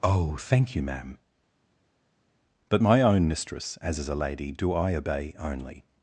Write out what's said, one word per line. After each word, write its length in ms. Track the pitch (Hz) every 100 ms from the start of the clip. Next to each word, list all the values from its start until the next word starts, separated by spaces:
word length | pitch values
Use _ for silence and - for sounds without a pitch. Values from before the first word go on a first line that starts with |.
"Oh, 320 | 95 92 80
thank 380 | 76 - 127 123
you, 80 | 85
ma'am, 380 | 69 65 65 - _ _ _ _ _ _ _ _ _ _ _ _ _ _ _
but 140 | 107
my 200 | 110 123
own 280 | 123 98 80
mistress, 480 | 78 - 69 - -
as 180 | 85 76
is 100 | 71
a 60 |
lady, 360 | 73 71 71 71
do 220 | 69 90
I 220 | 85 92
obey 380 | 80 73 71 73 -
only." 460 | 78 67 64 65 _ _